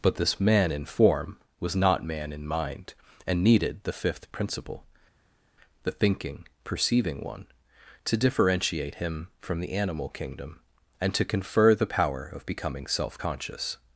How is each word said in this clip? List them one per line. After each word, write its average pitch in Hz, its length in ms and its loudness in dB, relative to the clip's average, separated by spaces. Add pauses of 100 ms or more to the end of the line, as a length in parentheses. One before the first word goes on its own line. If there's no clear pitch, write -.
But 92 140 2
this - 240 -2
man 98 320 4
in 71 140 -4
form 78 520 2 (220)
was 87 160 -2
not 95 300 4
man 76 280 -4
in 76 140 -8
mind, 76 460 -4 (340)
and 90 160 2
needed 95 400 4
the 90 100 -4
fifth - 380 -4
principle, - 520 -6 (1000)
the - 80 -2
thinking, - 560 -2 (160)
perceiving 101 600 -2
one, - 220 -10 (600)
to 113 120 0
differentiate 92 760 2
him 82 320 -4 (140)
from 85 180 -4
the 87 140 -4
animal 92 340 -2
kingdom 71 520 -10 (420)
and 101 120 0
to - 100 0
confer 107 500 4
the 104 120 2
power 71 480 -2
of - 120 -12
becoming 69 420 -6
self - 300 -4
conscious. - 600 -8 (180)